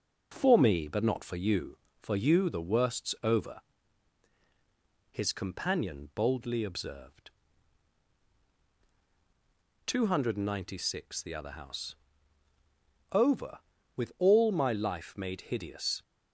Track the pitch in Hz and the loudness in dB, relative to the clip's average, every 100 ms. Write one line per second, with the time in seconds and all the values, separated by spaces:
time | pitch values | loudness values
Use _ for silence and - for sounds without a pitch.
0 | _ _ _ - 269 233 120 87 76 104 | _ _ _ 2 6 8 8 4 0 0
1 | 110 - - 90 98 98 67 - _ _ | 0 0 -6 -2 2 2 0 -14 _ _
2 | - 101 120 175 185 95 85 110 123 - | -4 0 4 2 2 -2 0 0 0 -2
3 | - - 110 113 - - _ _ _ _ | -8 -4 2 2 0 -14 _ _ _ _
4 | _ _ _ _ _ _ _ _ _ _ | _ _ _ _ _ _ _ _ _ _
5 | _ - 107 - 95 - 180 190 101 71 | _ -4 -4 -2 -6 -4 -2 -2 -2 -6
6 | 71 - 117 131 120 117 104 90 82 69 | -10 -2 0 0 -2 -4 -4 -6 -8 -10
7 | 65 _ - _ _ _ _ _ _ _ | -16 _ -20 _ _ _ _ _ _ _
8 | _ _ _ _ _ _ _ _ _ _ | _ _ _ _ _ _ _ _ _ _
9 | _ _ _ _ _ _ _ _ - 262 | _ _ _ _ _ _ _ _ -4 0
10 | 214 170 120 101 101 101 90 92 - 87 | 2 2 0 0 -2 -2 -6 -8 -6 -8
11 | - - 85 78 71 73 71 - - - | -10 -12 -8 -8 -8 -12 -12 -12 -12 -16
12 | _ _ _ _ _ _ _ _ _ _ | _ _ _ _ _ _ _ _ _ _
13 | _ 196 262 262 - - _ _ _ - | _ 2 4 2 -4 -14 _ _ _ -6
14 | 117 - 185 214 226 180 135 107 104 87 | -6 2 6 6 4 2 0 0 -2 -4
15 | - - 92 92 - - 82 - - - | -8 -6 -6 -6 -6 -6 -6 -6 -6 -6
16 | _ _ _ | _ _ _